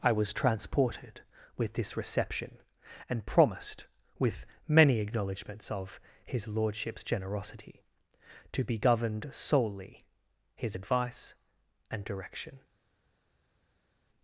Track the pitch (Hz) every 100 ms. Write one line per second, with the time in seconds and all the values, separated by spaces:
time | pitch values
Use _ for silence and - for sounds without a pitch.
0 | 127 107 104 - 131 110 - - 127 -
1 | - - - - - - 113 - 107 -
2 | - - - - - - _ _ - -
3 | - 120 - - 135 92 - - - _
4 | _ - 123 - - - - 151 147 117
5 | 104 113 98 95 - 104 - 101 95 -
6 | - - - 120 110 107 110 104 113 -
7 | - 104 95 101 - - - - _ _
8 | _ _ - - - - 120 113 127 117
9 | 113 107 135 - - 139 113 98 95 -
10 | _ _ _ _ _ - 113 101 - 127
11 | 123 - - - _ _ _ _ _ 110
12 | 98 98 92 - - 135 _ _ _ _
13 | _ _ _ _ _ _ _ _ _ _
14 | _ _